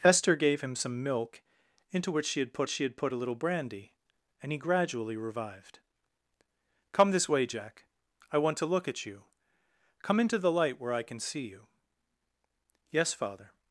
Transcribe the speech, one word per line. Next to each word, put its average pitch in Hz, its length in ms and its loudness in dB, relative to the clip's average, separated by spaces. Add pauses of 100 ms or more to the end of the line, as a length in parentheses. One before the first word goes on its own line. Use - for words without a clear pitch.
Esther 180 320 6
gave 143 260 4
him 131 140 -6
some 123 280 -4
milk, 123 400 -2 (480)
into 185 200 -2
which 151 140 0
she - 140 -2
had 127 140 -2
put 135 160 -2
she - 140 -4
had 127 140 -2
put 131 160 0
a 127 40 -4
little 120 180 -2
brandy, 120 600 -4 (480)
and 143 100 -6
he 151 60 -4
gradually 139 580 0
revived. 110 640 -8 (1120)
"Come 202 200 6
this 185 160 0
way, 135 180 4
Jack; 110 400 -12 (440)
I 151 80 2
want 151 200 2
to 165 80 0
look 175 200 0
at - 200 -6
you; 101 180 -14 (760)
come 208 180 2
into 233 180 0
the 180 140 2
light 165 260 2
where 123 140 -4
I 120 100 0
can 117 180 -12
see 135 280 -8
you." 101 180 -18 (1200)
"Yes, 165 220 0
father." 101 400 -8 (180)